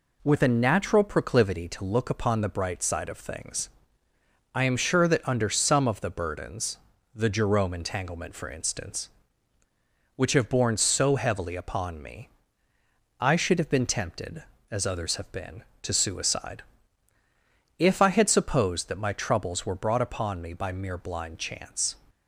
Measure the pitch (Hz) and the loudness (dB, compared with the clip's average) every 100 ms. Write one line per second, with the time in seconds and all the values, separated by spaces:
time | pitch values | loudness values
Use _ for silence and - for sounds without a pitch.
0 | _ _ 143 147 139 117 123 180 - 208 | _ _ 2 4 6 4 4 2 4 4
1 | 208 170 - 127 98 87 90 - 95 113 | 4 0 4 4 4 0 -6 -6 0 0
2 | - - 123 113 104 101 92 90 - 82 | 0 -2 0 0 -2 -2 -4 -4 -2 -2
3 | 90 - - - - - - _ _ _ | -6 -10 -10 -10 -10 -10 -10 _ _ _
4 | _ _ _ _ _ 127 131 127 - 180 | _ _ _ _ _ 0 0 0 2 4
5 | 170 165 - 123 104 - - 143 127 107 | 4 4 2 0 0 0 2 4 2 -2
6 | 92 95 85 73 62 104 - - _ _ | -6 -4 -6 -6 -12 -8 -8 -8 _ _
7 | _ 110 110 101 104 104 92 90 85 104 | _ -2 0 2 4 4 2 -2 -6 -6
8 | 90 85 85 - - 73 - - - - | -6 -10 -10 -10 -12 -6 -6 -6 -8 -10
9 | - _ _ _ _ _ _ _ _ _ | -10 _ _ _ _ _ _ _ _ _
10 | _ - 127 143 113 127 123 110 - - | _ 0 4 4 4 2 2 2 0 2
11 | 139 139 - 101 87 87 - 107 90 80 | 2 2 0 -2 -4 -8 -6 -6 -4 -8
12 | 64 60 - _ _ _ _ _ _ _ | -14 -16 -18 _ _ _ _ _ _ _
13 | _ _ 123 170 - 170 160 135 120 - | _ _ 0 2 2 0 2 2 2 0
14 | 87 - - 160 - _ _ 104 98 90 | -4 -8 -12 -12 -18 _ _ -4 -2 -2
15 | 85 - - 95 85 - - _ - - | -4 -6 -6 -10 -12 -16 -20 _ -2 0
16 | - 90 - - - - - _ _ _ | 0 -2 -2 -4 -6 -14 -18 _ _ _
17 | _ _ _ _ _ _ _ _ 175 190 | _ _ _ _ _ _ _ _ 2 6
18 | 196 185 208 - - 147 95 85 - - | 4 6 4 4 4 2 2 -2 -6 -4
19 | 104 98 - 120 90 87 - 92 110 120 | -4 -4 0 0 0 -6 -4 -4 -2 0
20 | 120 - 110 90 85 87 95 92 95 87 | -2 -2 -4 -4 -8 -8 -6 -6 -6 -6
21 | 95 85 82 80 - - - - - - | -6 -6 -8 -8 -10 -10 -12 -6 -6 -6
22 | _ _ | _ _